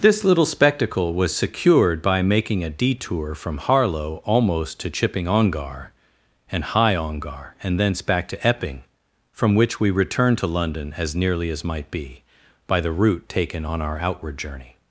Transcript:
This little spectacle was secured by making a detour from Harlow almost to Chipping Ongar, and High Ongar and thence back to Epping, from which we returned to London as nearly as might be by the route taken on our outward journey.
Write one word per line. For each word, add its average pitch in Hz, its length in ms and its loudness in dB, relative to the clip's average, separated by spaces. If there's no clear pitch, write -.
This 208 220 4
little 170 240 4
spectacle 117 640 2
was 87 220 2
secured 98 640 2
by 95 220 2
making 101 400 2
a 80 80 -4
detour 82 640 -4
from 78 240 -6
Harlow 80 680 0
almost 98 540 0
to 90 100 -6
Chipping 90 380 -2
Ongar, 78 680 -2
and 87 120 -4
High 110 320 2
Ongar 78 680 -8
and 90 180 -2
thence 101 220 0
back 90 280 -2
to - 180 -4
Epping, 73 340 -2
from 107 220 2
which 113 260 2
we 104 120 2
returned 113 480 0
to 92 80 -2
London 82 500 -4
as 80 160 -4
nearly 85 380 -2
as 78 120 -8
might 80 280 -6
be 67 320 -10
by 90 160 0
the 82 100 -2
route 87 380 0
taken 82 340 -4
on 80 160 -4
our 78 200 -4
outward 82 400 -6
journey. 67 400 -12